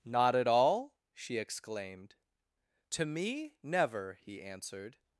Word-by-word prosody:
"Not 120 +1 +4
at 125 -1 +3
all?" 205 - +5 0.2
she 120 -2 -6
exclaimed. 100 -3 -8 0.8
"To 165 -1 0
me, 240 - -4
never," 115 - 0
he 100 -1 -14
answered. 95 +4 -11
120 Hz, 115 wpm, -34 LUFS, 100-165 Hz, 0.8 s, all